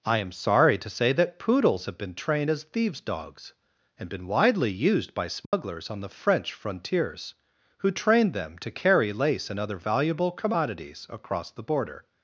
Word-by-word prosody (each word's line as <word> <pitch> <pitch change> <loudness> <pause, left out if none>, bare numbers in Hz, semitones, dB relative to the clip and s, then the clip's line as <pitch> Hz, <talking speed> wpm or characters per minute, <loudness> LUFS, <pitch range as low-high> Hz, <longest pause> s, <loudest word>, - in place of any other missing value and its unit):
I 115 +1 +3
am 100 -4 -3
sorry - - +5
to - - -9
say 120 +2 +2
that 175 +2 +1
poodles 225 - +3
have 100 -4 -8
been 95 -4 -8
trained 150 - -1
as 155 -1 -1
thieves' 205 -1 -3
dogs, - - -8 0.4
and 90 - -10
been 90 -1 -9
widely 140 - +4
used 95 - +1
by - - -3
smugglers - - -5
on 105 -2 -7
the 100 - -8
French - - 0
frontiers, 95 -4 -4 0.4
who 195 - +1
trained 220 +1 +4
them 85 -3 -7
to 115 - -7
carry 115 - +4
lace 135 +5 -1
and 100 0 -5
other 105 -1 -4
valuable 150 - 0
commodities 160 - -3
across - - -6
the - - -13
border. - - -3
120 Hz, 175 wpm, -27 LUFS, -, 0.4 s, sorry